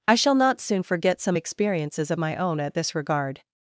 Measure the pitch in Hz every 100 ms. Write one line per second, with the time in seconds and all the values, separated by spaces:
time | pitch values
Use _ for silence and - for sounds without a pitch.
0 | - 226 285 269 262 254 - 196 175 175
1 | 185 180 - 175 - - 208 175 147 -
2 | 151 165 160 - 185 151 143 170 160 160
3 | 143 151 135 135 _ _